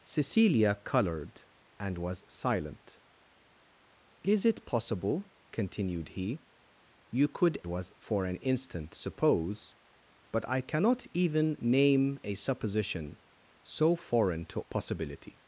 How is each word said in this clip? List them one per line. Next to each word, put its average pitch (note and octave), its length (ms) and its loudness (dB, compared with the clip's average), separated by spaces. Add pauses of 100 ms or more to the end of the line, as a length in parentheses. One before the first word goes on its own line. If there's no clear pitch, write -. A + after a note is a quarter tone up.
Cecilia C#3 800 4
coloured, E2 600 0 (360)
and G2 180 -2
was F2 300 -4
silent. F2+ 720 -4 (1200)
"Is G3+ 220 2
it A3+ 200 2
possible," A2+ 640 -2 (220)
continued F#2 580 -2
he, G#2+ 300 -4 (720)
"you C3+ 160 2
could D#3+ 380 0
was F2 320 -4
for G2 280 -2
an F#2 120 -2
instant A2 560 -4
suppose G2+ 840 0 (560)
but A2+ 180 -2
I B2+ 100 0
cannot G#3 540 0
even D#3 480 2
name C3+ 640 4
a G2+ 100 -4
supposition G2+ 840 -4 (440)
so D#3+ 320 0
foreign F#2 520 0
to - 120 -6 (100)
possibility." E2 800 -6